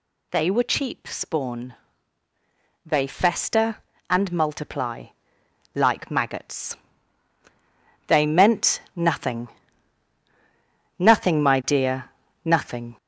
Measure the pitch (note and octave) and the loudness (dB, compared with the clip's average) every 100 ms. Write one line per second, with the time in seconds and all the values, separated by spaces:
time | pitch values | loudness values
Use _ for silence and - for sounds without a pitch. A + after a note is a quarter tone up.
0 | _ _ _ E3 D#3+ G#3 B3 - C4+ - | _ _ _ -2 0 0 -2 -2 -4 -8
1 | - - - D#3 B2+ A#2+ B2+ - _ _ | -12 -12 -6 -4 -4 -8 -10 -16 _ _
2 | _ _ _ _ _ _ _ _ D#3 D3 | _ _ _ _ _ _ _ _ -4 -2
3 | C3+ - F3 - - A3 A3 A3 _ _ | -2 0 0 0 -2 0 0 -4 _ _
4 | _ F3+ G3 E3+ D#3 D3 D3 C#3+ B2 A#2+ | _ 0 0 0 -2 -2 -8 -6 -6 -6
5 | A#2+ _ _ _ _ _ _ C#3 C3+ - | -16 _ _ _ _ _ _ 0 0 0
6 | - C#3+ A#2 - - - - - _ _ | -2 -2 -2 -8 -10 -14 -12 -16 _ _
7 | _ _ _ _ _ _ _ _ _ _ | _ _ _ _ _ _ _ _ _ _
8 | - D#3 D3+ D#3+ G#3 A3+ - - - - | 0 2 4 6 6 4 -2 -4 -8 -2
9 | E3+ - C3+ A#2 A#2+ - _ _ _ _ | -2 0 -4 -6 -10 -16 _ _ _ _
10 | _ _ _ _ _ _ _ _ _ _ | _ _ _ _ _ _ _ _ _ _
11 | F#3 A3 F#3 D#3 D3 C3+ - C#3+ C3 C3 | 4 6 4 2 2 2 2 0 0 -4
12 | - _ _ _ E3 D#3+ - A#2+ A#2+ A#2 | -8 _ _ _ 0 0 0 -10 -10 -14